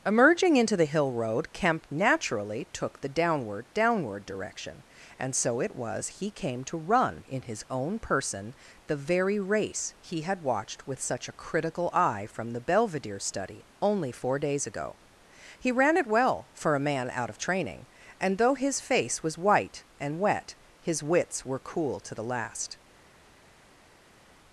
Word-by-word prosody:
Emerging 295 Hz, -, +8 dB
into 225 Hz, -4 st, +5 dB
the 165 Hz, -5 st, +4 dB
hill 145 Hz, -3 st, +1 dB
road, 115 Hz, -1 st, -2 dB
Kemp 165 Hz, -4 st, +1 dB
naturally 140 Hz, -, +2 dB
took -, -, -7 dB
the 140 Hz, -, -5 dB
downward 140 Hz, -9 st, -1 dB
downward 195 Hz, -, +2 dB
direction, 95 Hz, -1 st, -10 dB, 0.4 s
and 130 Hz, 0 st, -3 dB
so 120 Hz, -, +2 dB
it -, -, -2 dB
was 115 Hz, -3 st, -6 dB
he 195 Hz, +3 st, -4 dB
came 125 Hz, -10 st, -5 dB
to 170 Hz, -, -6 dB
run 225 Hz, +10 st, +2 dB
in 130 Hz, -1 st, -7 dB
his 110 Hz, -1 st, -9 dB
own 135 Hz, -, -3 dB
person 115 Hz, -, -2 dB, 0.3 s
the 155 Hz, -, 0 dB
very 180 Hz, +8 st, +1 dB
race 205 Hz, +1 st, 0 dB
he 165 Hz, -3 st, -6 dB
had 195 Hz, +3 st, -3 dB
watched 130 Hz, -1 st, -3 dB
with 135 Hz, -1 st, -6 dB
such 130 Hz, -1 st, -3 dB
a -, -, -15 dB
critical 165 Hz, +1 st, -2 dB
eye 105 Hz, -, +3 dB
from 110 Hz, +1 st, -9 dB
the 120 Hz, 0 st, -6 dB
belvedere 145 Hz, -, +1 dB
study 100 Hz, -, -5 dB, 0.2 s
only 195 Hz, -8 st, +1 dB
four 130 Hz, +3 st, -2 dB
days 145 Hz, -2 st, 0 dB
ago. -, -, -8 dB, 0.6 s
He 255 Hz, -, +1 dB
ran 270 Hz, +7 st, +6 dB
it 365 Hz, -, +3 dB
well, 235 Hz, +4 st, +3 dB
for 160 Hz, -4 st, +1 dB
a 140 Hz, 0 st, +1 dB
man 130 Hz, -4 st, -1 dB
out 120 Hz, -2 st, -3 dB
of 105 Hz, -, -13 dB
training, 175 Hz, -2 st, -2 dB, 0.3 s
and 190 Hz, +1 st, +1 dB
though 245 Hz, +4 st, +6 dB
his 275 Hz, 0 st, 0 dB
face 250 Hz, -, +1 dB
was 160 Hz, -1 st, -3 dB
white 200 Hz, +3 st, +3 dB
and 145 Hz, +4 st, -4 dB
wet, 205 Hz, 0 st, +1 dB, 0.2 s
his 160 Hz, -3 st, -2 dB
wits 170 Hz, -3 st, +1 dB
were 130 Hz, +1 st, -4 dB
cool -, -, -3 dB
to -, -, -12 dB
the -, -, -7 dB
last. -, -, -5 dB
160 Hz, 165 wpm, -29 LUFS, 125-205 Hz, 0.6 s, Emerging